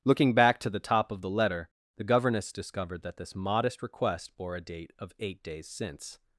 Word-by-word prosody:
Looking 135 -1 +6
back 120 +1 +8
to - - -2
the 105 - -3
top 110 +1 +2
of 100 -3 -7
the 95 - -6
letter, 95 -5 +1 0.3
the - - -7
governess 120 -4 +3
discovered 90 -4 -7
that 90 -1 -10
this 90 - -12
modest 110 +6 0
request - - -3
bore 90 -1 -7
a 90 - -8
date 85 -1 -12
of 95 -3 -12
eight 100 -5 -7
days 80 0 -10
since. - - -9
100 Hz, 205 wpm, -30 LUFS, 90-115 Hz, 0.3 s, back